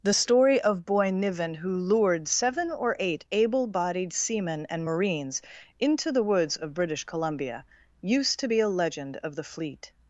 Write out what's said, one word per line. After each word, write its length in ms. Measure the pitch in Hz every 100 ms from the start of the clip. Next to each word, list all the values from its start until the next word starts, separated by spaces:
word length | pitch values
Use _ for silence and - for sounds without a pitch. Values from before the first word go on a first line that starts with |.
The 120 | 196
story 480 | 202 - 247 269 269
of 240 | 208 190 170
Boy 260 | 202 196
Niven 420 | 190 202 175 165
who 220 | 156 185 185
lured 500 | 180 220 196 170 156
seven 460 | - 247 254 339
or 240 | 320 240 -
eight 260 | 190 151 -
able 360 | 208 226 262 247
bodied 460 | 185 175 180 185
seamen 520 | 208 202 220 180 156 156
and 180 | 165
marines 580 | 160 165 196 156 135 - - - - _
into 320 | 277 302 330
the 100 | 262
woods 340 | 208 190 156 -
of 200 | 156 147
British 280 | 175 151
Columbia 640 | - 165 160 147 135 117 - - _ _
used 380 | 180 262 269 -
to 100 | 254
be 140 | 220
a 80 | 214
legend 480 | 185 165 151 139 135
of 200 | 160 147
the 80 |
Fleet. 500 | 147 - 156 131 - _